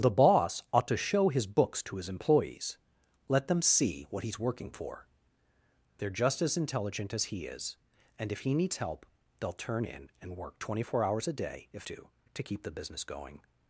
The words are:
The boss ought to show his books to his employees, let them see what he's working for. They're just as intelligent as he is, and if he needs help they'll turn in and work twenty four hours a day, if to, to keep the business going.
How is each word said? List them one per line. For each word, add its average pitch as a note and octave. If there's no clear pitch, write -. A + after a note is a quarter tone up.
The B2+
boss A#2
ought A#2+
to A#2
show G3
his B2+
books G#2
to -
his F2+
employees, F#2+
let C3+
them F3
see D2
what G2
he's A2
working A#2
for. -
They're G#2
just A#2
as D#3+
intelligent G#2+
as A2+
he F2+
is, -
and G#2+
if G2+
he C3+
needs F3+
help D#2+
they'll F#2
turn A#2
in C#2
and F2+
work F2+
twenty A2
four A#2+
hours G#2+
a E3
day, C#2+
if -
to, -
to -
keep G2+
the G2
business D#2+
going. C#2+